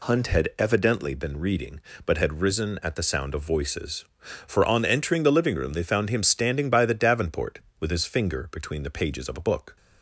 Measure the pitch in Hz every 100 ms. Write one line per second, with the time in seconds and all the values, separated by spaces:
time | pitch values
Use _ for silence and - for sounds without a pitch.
0 | - 120 120 85 78 - 110 113 110 120
1 | 71 67 76 71 92 92 62 76 - -
2 | - 82 85 78 95 101 107 101 80 -
3 | 85 71 69 71 78 80 71 - - -
4 | - _ - - - - - 117 101 127
5 | - 165 147 151 165 85 65 82 85 104
6 | 104 117 95 - 120 131 143 120 117 107
7 | 117 117 90 - 55 - - _ 80 85
8 | - 135 98 64 - - - 78 69 -
9 | 80 65 64 60 82 65 - - _ _